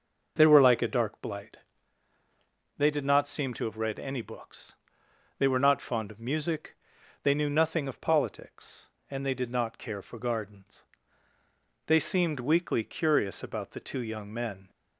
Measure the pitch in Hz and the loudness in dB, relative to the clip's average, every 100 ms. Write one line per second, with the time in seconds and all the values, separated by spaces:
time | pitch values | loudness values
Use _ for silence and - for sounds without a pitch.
0 | _ _ _ - 156 147 131 120 113 120 | _ _ _ 4 8 10 8 4 0 0
1 | 110 - 123 101 101 - _ _ _ _ | -2 -4 -8 -8 -10 -20 _ _ _ _
2 | _ _ _ _ _ _ _ - 151 143 | _ _ _ _ _ _ _ 0 0 2
3 | 135 143 143 - 135 120 117 107 110 110 | 2 2 2 -2 -4 -2 -4 -2 -4 -4
4 | 143 135 104 104 - - - _ _ _ | -6 -6 -8 -12 -14 -18 -20 _ _ _
5 | _ _ _ _ 135 127 139 139 - 117 | _ _ _ _ 0 4 4 2 -2 -4
6 | 104 104 117 151 151 160 - _ _ _ | -4 -8 -4 -4 -2 -6 -8 _ _ _
7 | - _ 143 143 147 147 160 165 139 - | -20 _ 0 0 0 2 0 0 -4 -6
8 | - 156 117 - - - - - - _ | 2 2 2 -6 -18 -16 -16 -16 -20 _
9 | _ 139 139 123 123 123 117 - - 104 | _ -6 -4 -4 -2 -2 -2 -6 -8 -8
10 | - 117 120 113 101 101 - - _ _ | -8 -6 -2 -2 -4 -14 -20 -20 _ _
11 | _ _ _ _ _ _ _ _ - 160 | _ _ _ _ _ _ _ _ 0 0
12 | - 185 170 139 123 165 175 123 110 - | 2 0 0 -2 0 0 2 -2 -2 -4
13 | 160 147 98 - 113 110 98 120 - 135 | 2 2 0 -6 -6 -6 -6 -10 -8 -6
14 | 113 107 104 113 117 98 95 _ _ | -6 -6 -8 -6 -6 -8 -18 _ _